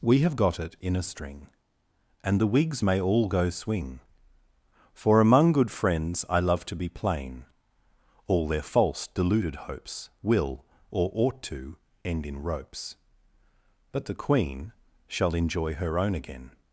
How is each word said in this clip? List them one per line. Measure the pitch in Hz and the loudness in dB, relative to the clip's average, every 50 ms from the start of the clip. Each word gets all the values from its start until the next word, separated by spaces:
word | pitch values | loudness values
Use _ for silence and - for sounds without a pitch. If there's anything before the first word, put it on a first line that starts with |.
| - | 4
We | 117 127 139 | 4 4 4
have | 151 170 147 | 4 2 2
got | 117 104 92 85 - | 4 2 2 2 0
it | 80 80 - _ | -8 -8 -8 _
in | - 90 90 | -4 -2 -2
a | 92 87 | 0 -2
string, | - - - 78 69 71 71 73 - _ _ _ _ _ _ _ _ _ _ _ _ _ _ - | -6 -10 -12 -12 -12 -12 -16 -18 -20 _ _ _ _ _ _ _ _ _ _ _ _ _ _ -2
And | 117 101 98 | 0 2 2
the | 110 | 2
Whigs | 104 104 139 160 160 151 - | 4 4 2 2 2 -2 0
may | 107 95 92 98 | 2 2 2 2
all | 90 92 104 117 113 95 | 2 2 2 2 2 2
go | 98 90 90 90 | 2 2 2 0
swing, | 87 - - 110 110 95 73 65 64 62 _ _ _ _ _ _ _ _ _ _ _ _ _ _ _ _ _ _ | -2 -4 -4 -4 -4 -4 -4 -8 -12 -14 _ _ _ _ _ _ _ _ _ _ _ _ _ _ _ _ _ _
For | _ - - 107 107 110 | _ -2 2 6 6 8
among | 110 110 123 139 160 170 | 8 8 8 8 6 6
good | 160 143 127 113 | 4 4 2 2
friends | - - - 98 85 80 78 82 85 - - - | 0 0 2 2 2 2 0 -2 -4 -6 -4 0
I | 90 87 | 0 2
love | 90 90 87 85 - | 2 2 0 0 -2
to | - - | -10 -8
be | 82 92 87 | -6 -6 -8
plain; | _ - - 98 85 73 67 64 64 62 62 _ _ _ _ _ _ _ _ _ _ _ _ _ _ _ _ | _ -4 -4 -4 -2 -4 -6 -10 -12 -14 -18 _ _ _ _ _ _ _ _ _ _ _ _ _ _ _ _
All | - 98 87 80 76 | 0 0 0 2 0
their | 78 76 | -2 -2
false | 71 - - 123 107 82 - - - | -4 0 2 2 2 2 -2 -8 -14
deluded | - _ 98 90 87 104 113 98 80 69 | -8 _ 0 0 2 2 0 0 -4 -8
hopes | 69 - - 69 - _ - - - - - _ _ | -8 -12 -12 -12 -12 _ -16 -16 -16 -16 -18 _ _
Will, | - 104 117 98 76 67 65 64 _ _ _ _ _ _ | -2 0 2 2 0 -2 -6 -10 _ _ _ _ _ _
or | - 98 87 - - | -2 0 0 0 2
ought | 113 113 131 127 127 - | 0 0 0 0 -4 -12
to | - 80 67 65 69 82 _ _ _ _ _ _ | -12 -10 -10 -10 -12 -16 _ _ _ _ _ _
end | 90 85 80 73 | -4 -4 -4 -4
in | 73 69 71 | -6 -10 -8
ropes; | 73 85 80 69 65 _ - - - - - _ _ _ _ _ _ _ _ _ _ _ _ _ _ _ _ _ _ _ | -6 -6 -6 -6 -8 _ -16 -14 -14 -14 -16 _ _ _ _ _ _ _ _ _ _ _ _ _ _ _ _ _ _ _
"But | - 101 - | -8 -8 -6
the | - 98 | -6 -8
Queen | - - - 143 135 90 69 67 65 76 107 - _ _ _ _ _ _ | -8 0 0 2 2 2 0 -4 -10 -12 -12 -16 _ _ _ _ _ _
shall | _ - - 98 87 | _ -2 0 0 0
enjoy | 82 85 85 80 - 87 80 80 80 | 2 0 0 0 0 -2 -4 -4 -4
her | 73 90 82 80 | -4 -4 -2 0
own | 87 95 104 95 | 0 0 0 -2
again." | 80 - - 67 64 64 64 - _ _ _ | -4 -6 -10 -14 -14 -16 -18 -20 _ _ _